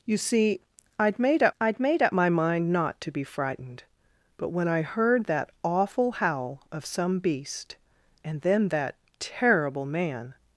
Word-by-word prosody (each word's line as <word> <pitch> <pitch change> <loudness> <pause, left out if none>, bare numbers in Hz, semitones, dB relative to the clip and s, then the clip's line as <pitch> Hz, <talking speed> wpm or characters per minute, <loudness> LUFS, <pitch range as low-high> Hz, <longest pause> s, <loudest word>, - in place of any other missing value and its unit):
You 220 -3 +1
see, 215 -3 +2 0.4
I'd 210 0 +2
made 280 +6 +3
up - - +6
I'd 220 +1 +1
made 295 +6 +2
up - - +5
my 180 -1 +3
mind 170 +1 +1
not 170 -4 0
to 160 - -7
be 145 -3 -4
frightened, 130 -2 -7 0.5
but - - -5
when 175 0 -1
I 165 -1 +1
heard 225 +6 +2
that 160 -3 -2
awful 200 +8 +1
howl 140 - -2
of 155 -2 -9
some 185 0 -1
beast 145 -7 -4 0.5
And 155 -2 -7
then 200 +3 +3
that 145 -4 -2 0.2
terrible 145 - +2
man!" 140 -6 -4
175 Hz, 165 wpm, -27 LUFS, 145-210 Hz, 0.5 s, up